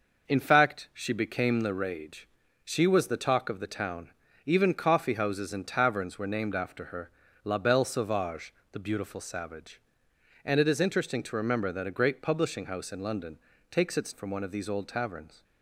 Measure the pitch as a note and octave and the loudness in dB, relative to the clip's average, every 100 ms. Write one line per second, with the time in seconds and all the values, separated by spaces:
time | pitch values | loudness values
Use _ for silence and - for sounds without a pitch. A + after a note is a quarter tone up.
0 | _ _ - C#3 - D3+ D3 - - - | _ _ 0 0 8 8 8 2 -18 -8
1 | - A2 A2 - B2 A#2 A2 F#2+ F#2+ E2+ | -4 -2 -2 0 2 2 2 0 -2 -4
2 | D#2 - - _ _ _ - - F3+ F#3 | -10 -18 -20 _ _ _ -6 2 4 4
3 | - A#2 - C3 - G2 G2+ - G2 F2 | 2 -2 2 2 0 -8 -8 -6 -6 -6
4 | E2+ _ _ _ - F3+ F#3+ - E3 E3 | -12 _ _ _ 0 4 4 2 4 4
5 | - A2 G#2 G2 F#2+ G2+ F#2 - B2+ G2+ | 2 0 0 -2 -6 -6 -4 2 2 2
6 | F2+ - G2+ G#2+ A2 F#2+ F2+ - F2 F2+ | -6 -6 -4 -2 -2 -2 -4 -8 -10 -10
7 | E2+ _ _ _ G#2 G#2 G#2+ B2+ B2 - | -12 _ _ _ -4 0 4 4 2 -2
8 | G#2 G#2 F2 D#2+ - _ _ G#2 G2 G#2+ | -2 -2 -2 -6 -14 _ _ -10 -4 -4
9 | F#2+ F#2+ - F2+ E2 D#2+ - - _ _ | -4 -10 -8 -8 -8 -12 -16 -20 _ _
10 | _ _ _ _ - C#3+ D3+ C#3 F#3+ F#3+ | _ _ _ _ 0 4 4 4 2 2
11 | E3 B2+ - A2+ A2+ A#2+ G2 F2+ F#2 F#2+ | -2 -4 -4 -4 0 0 0 -4 -6 2
12 | B2 - - D#3 D#3+ - F2+ F#2 - F#2 | 0 2 -2 0 0 -2 -6 -8 -8 -6
13 | G2+ G#2+ E2+ D#2 _ _ _ - F3+ - | -4 -4 -6 -14 _ _ _ 0 2 -2
14 | - - G2+ G2 G2 G#2 G2 G2+ F#2 B2 | -4 -10 -6 -6 -4 -6 -4 -4 -4 -4
15 | A#2+ E2 D#2+ - _ _ | -4 -8 -14 -20 _ _